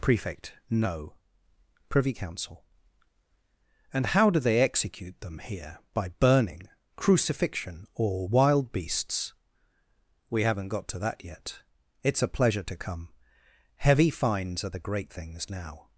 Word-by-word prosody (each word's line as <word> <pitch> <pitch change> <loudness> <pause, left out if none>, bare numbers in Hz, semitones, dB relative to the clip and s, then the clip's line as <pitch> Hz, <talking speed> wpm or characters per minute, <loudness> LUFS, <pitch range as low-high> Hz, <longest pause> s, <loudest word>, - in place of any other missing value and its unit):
Prefect, - - -1
no. 95 -10 -2 0.7
Privy 135 -1 +2
Council."" 95 -8 -9 1.3
And 135 -1 0
how 215 +4 +6
do 170 -5 +3
they 120 -4 +3
execute 95 -7 0
them 80 -6 -11
here, 85 -7 -10
by 105 -5 -2
burning, 130 +2 +3 0.3
crucifixion, 90 +3 +1
or 95 -5 -2
wild 135 +3 +4
beasts?" 85 -3 -2 1.0
"We 110 -2 +1
haven't 100 -4 0
got - - -5
to - - -5
that - - -4
yet. - - -11 0.4
It's - - +2
a - - +3
pleasure 110 -5 +1
to 95 - -8
come. 85 -1 -10 0.6
Heavy 145 +4 +6
fines 95 - -2
are 100 - -4
the 95 - -9
great 100 +3 -5
things 85 0 -9
now." 85 -5 -11
100 Hz, 130 wpm, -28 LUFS, 90-125 Hz, 1.3 s, how